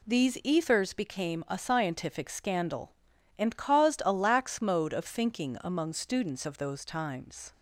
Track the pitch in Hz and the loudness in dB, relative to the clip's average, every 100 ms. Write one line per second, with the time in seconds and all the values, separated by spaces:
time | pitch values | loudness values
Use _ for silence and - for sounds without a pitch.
0 | - 247 254 247 - 311 320 220 190 - | 2 4 4 2 2 2 6 2 2 -4
1 | 208 - 170 165 - 185 - 247 190 160 | -6 -4 -4 -4 -4 -6 0 2 2 -2
2 | 156 - 139 - - 180 175 135 - _ | -4 -6 -8 -6 -2 -2 -2 -4 -10 _
3 | _ _ _ - 220 - - 285 311 294 | _ _ _ -4 -4 -2 4 6 6 4
4 | 185 196 202 247 254 - 208 170 156 147 | 0 2 4 4 2 -4 0 2 0 -4
5 | - - 233 220 143 117 180 180 160 160 | -6 -2 -2 -2 -6 -6 -4 -2 -4 -6
6 | - 254 196 131 156 139 143 139 - 160 | -2 -2 -2 -4 -8 -6 -6 -6 -8 -6
7 | 156 131 - - - _ | -4 -6 -10 -16 -18 _